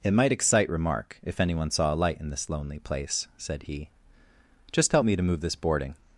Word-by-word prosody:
"It 100 - +1
might 125 +6 +5
excite 110 -5 +5
remark 80 -2 -3
if - - -8
anyone 85 -4 0
saw 75 -2 +2
a - - -1
light 85 0 0
in 75 0 -8
this 70 -1 -5
lonely 75 -1 -6
place," 70 -1 -3
said - - -7
he. 75 0 -10 0.8
"Just - - +4
help - - +5
me 110 -2 +3
to 90 - -2
move 90 -3 0
this 85 - -2
boarding." 75 -3 -2
80 Hz, 215 wpm, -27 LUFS, 75-90 Hz, 0.8 s, might